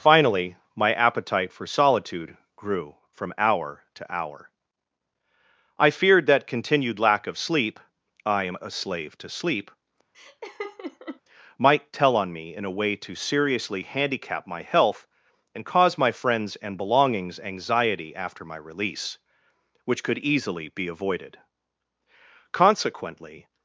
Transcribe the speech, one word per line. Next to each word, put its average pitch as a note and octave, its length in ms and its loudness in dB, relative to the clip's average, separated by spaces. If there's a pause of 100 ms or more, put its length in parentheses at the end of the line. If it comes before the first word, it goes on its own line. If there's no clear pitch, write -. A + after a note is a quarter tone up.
Finally, A2+ 540 6 (200)
my G#2+ 180 4
appetite G#2 600 2
for - 140 -12
solitude G#2+ 680 0 (200)
grew F2+ 400 -6 (160)
from F2+ 260 -8
hour F2 460 0 (100)
to - 180 -16
hour. D#2 380 -8 (1300)
I D3+ 140 6
feared F#3 340 4
that C#3 220 4
continued B2 500 -2
lack G#2 300 2
of F2 100 -8
sleep C3 420 -2 (460)
(I G2+ 200 0
am F2+ 140 -8
a - 120 -12
slave E2+ 480 -8
to - 100 -16
sleep) B2+ 400 -6 (1900)
might D3 340 2
tell C3 240 2
on F#2 160 0
me D#2+ 220 -12
in G2+ 100 -8
a F#2+ 60 -4
way G#2 240 -2
to G#2 220 -12
seriously C3 680 -4
handicap C3 640 -6
my E2+ 160 -10
health A#2+ 460 0 (440)
and A2 140 -12
cause F3+ 320 2
my B2+ 140 2
friends A2 500 -2
and G2 160 -10
belongings G2+ 600 2
anxiety G2 760 -2
after F2+ 300 -10
my D#2+ 120 -12
release, D#2+ 640 -8 (680)
which - 200 -2
could A#2+ 140 0
easily G#2 500 -4
be F#2 180 -8
avoided. E2+ 520 -6 (1120)
Consequently E2 960 0 (160)